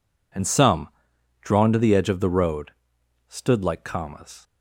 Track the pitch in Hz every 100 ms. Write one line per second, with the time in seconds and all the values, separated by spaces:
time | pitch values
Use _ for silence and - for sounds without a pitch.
0 | _ _ _ 98 95 - 127 82 76 _
1 | _ _ _ _ - 104 110 113 113 98
2 | 92 92 95 92 87 76 73 _ _ _
3 | _ _ _ - - 117 90 82 - 95
4 | 78 73 - - _ _